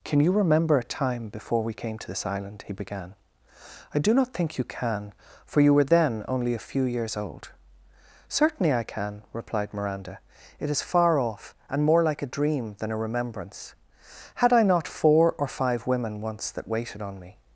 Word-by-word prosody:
"Can 145 - +2
you 155 +5 +5
remember 160 -6 +4
a 125 - 0
time 120 -2 -3
before 110 +2 -2
we 115 0 -4
came 110 0 -6
to - - -10
this 95 0 -4
island?" 100 +2 -6
he 100 - -7
began. 95 -2 -8 0.8
"I 145 - +2
do 215 +10 +4
not 255 -1 +2
think 165 -4 -3
you 125 - 0
can, 105 -5 -4 0.3
for 145 - +3
you 145 0 +7
were 145 - +7
then 140 -8 +3
only 120 -2 0
a 115 - -10
few 135 - 0
years 120 -3 -2
old." 105 -3 -8 0.8
"Certainly 295 - +2
I 120 -2 +1
can," 105 -1 -7
replied 105 -2 -4
Miranda. 100 -2 -5 0.4
"It 150 - -3
is 145 - +1
far 170 -3 +4
off, 115 -5 -4 0.2
and 145 +2 +1
more 165 +2 +6
like 155 -3 -1
a 130 - -6
dream 140 -8 -1
than 110 0 -4
a 110 - -2
remembrance. 110 -2 -5 0.6
Had 245 0 +4
I 235 -2 +7
not 180 -6 +3
four 160 +2 +5
or 145 - -2
five 125 -4 -2
women 120 -4 -1
once 110 0 -5
that - - -9
waited 110 -1 -4
on 100 -1 -8
me?" 90 +3 -17
120 Hz, 195 wpm, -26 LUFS, 105-150 Hz, 0.8 s, you